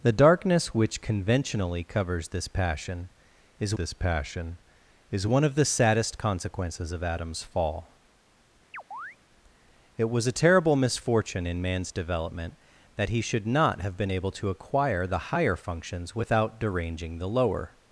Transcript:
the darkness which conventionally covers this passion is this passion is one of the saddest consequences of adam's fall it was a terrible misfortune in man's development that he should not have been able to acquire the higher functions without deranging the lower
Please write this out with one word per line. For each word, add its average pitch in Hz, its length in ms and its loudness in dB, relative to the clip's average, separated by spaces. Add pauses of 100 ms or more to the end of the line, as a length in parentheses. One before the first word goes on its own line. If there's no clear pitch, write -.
the 120 80 6
darkness 170 600 6
which 110 280 2
conventionally 98 800 0
covers 87 460 -2
this - 180 -6
passion 87 600 -4 (500)
is 107 160 -2
this 87 180 -4
passion 85 640 -2 (520)
is 101 160 -2
one 135 180 4
of 139 100 0
the 143 120 4
saddest 110 500 2
consequences 90 760 -4
of 85 100 -6
adam's 85 400 -6
fall 78 500 -4 (2000)
it 113 120 2
was 117 160 2
a 127 60 2
terrible 165 440 6
misfortune 117 680 0
in 87 160 -2
man's 92 300 -2
development 85 640 -4 (400)
that 101 140 0
he 113 120 0
should 107 240 -2
not 123 360 2
have 95 140 -4
been 98 140 0
able 92 220 -2
to - 180 -4
acquire 104 560 0
the 90 140 -2
higher 143 360 0
functions 85 600 -10
without 110 440 0
deranging 82 600 -4
the 92 80 -4
lower 110 460 0 (180)